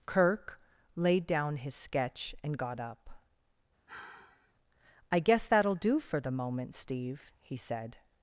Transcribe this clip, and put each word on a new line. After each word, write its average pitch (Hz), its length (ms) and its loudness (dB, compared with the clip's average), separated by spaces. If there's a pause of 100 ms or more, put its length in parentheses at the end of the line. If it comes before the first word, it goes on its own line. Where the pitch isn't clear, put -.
Kirk - 540 2 (360)
laid 175 320 2
down 147 300 0
his 131 180 -8
sketch - 680 -4
and 151 140 -2
got 123 220 -6
up. - 420 -12 (1900)
"I 175 80 4
guess 220 280 4
that'll 202 320 4
do 233 240 2
for 160 200 -2
the 131 120 -4
moment, 127 420 -4
Steve," 127 680 -8
he - 160 -10
said. 113 400 -6 (260)